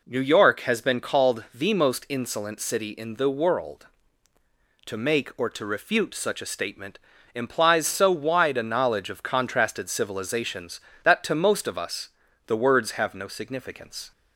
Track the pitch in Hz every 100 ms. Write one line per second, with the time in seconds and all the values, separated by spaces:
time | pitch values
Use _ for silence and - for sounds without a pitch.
0 | - 123 135 165 160 - - 117 135 123
1 | - 143 131 113 - 117 175 202 143 123
2 | - 139 123 113 104 107 - 117 107 104
3 | 113 110 139 139 170 135 78 - - _
4 | _ _ _ _ _ _ _ _ - 110
5 | 131 156 - - 113 - 104 104 - 220
6 | 190 - 117 - - - 101 101 98 -
7 | _ _ _ 120 117 - 165 165 147 -
8 | 196 175 147 175 160 127 113 120 127 107
9 | 98 98 - 131 123 127 110 - 95 -
10 | 104 95 92 117 117 95 85 - _ -
11 | 165 175 - 156 190 202 117 87 85 -
12 | - _ _ _ _ 110 131 131 110 -
13 | 107 95 98 - 107 131 - - - -
14 | - _ _